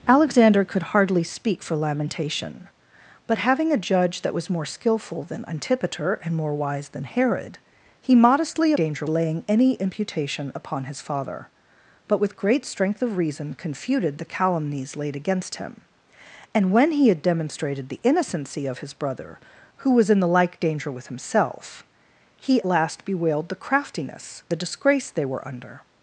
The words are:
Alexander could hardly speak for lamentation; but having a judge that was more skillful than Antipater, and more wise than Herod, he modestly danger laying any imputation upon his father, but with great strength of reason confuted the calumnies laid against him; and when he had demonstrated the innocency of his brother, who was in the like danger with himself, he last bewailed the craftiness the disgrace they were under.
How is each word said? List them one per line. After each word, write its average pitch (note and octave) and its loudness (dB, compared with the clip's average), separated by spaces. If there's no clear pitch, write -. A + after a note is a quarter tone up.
Alexander A#3+ 6
could F#3+ -2
hardly F#3 2
speak - -4
for D#3+ -4
lamentation; D3 -4
but A3+ 0
having C4 0
a D4+ 2
judge F3+ 0
that D#3+ -2
was E3 -4
more E3 -2
skillful G#3+ -4
than D3 -10
Antipater, F3 -2
and E3 -2
more D3+ -2
wise C#3+ -4
than D3 -10
Herod, G#3 -2
he - 4
modestly D4 4
danger D#3 -2
laying D#3+ 0
any B3 4
imputation E3 -4
upon C#3 -6
his C#3 -10
father, - -6
but G#3 2
with G3+ -2
great A3+ 2
strength G3+ -2
of A3+ -2
reason D3+ -2
confuted E3 -2
the D#3+ -10
calumnies D3+ -2
laid D3 -6
against F#3 -4
him; - -12
and F#3+ 2
when C4+ 4
he C#4+ 6
had E3 2
demonstrated D3+ -2
the C3 -10
innocency F3 0
of B2+ -6
his C#3+ -10
brother, B2+ -8
who C4+ 2
was A3+ 6
in G3+ 6
the F3+ 2
like F3+ 4
danger D#3 -2
with B2 -10
himself, - -2
he C4 2
last E3+ 0
bewailed E3 -2
the F#3+ -6
craftiness - -4
the E3 -2
disgrace C4+ -2
they D3+ -2
were C3 -6
under. B2 -14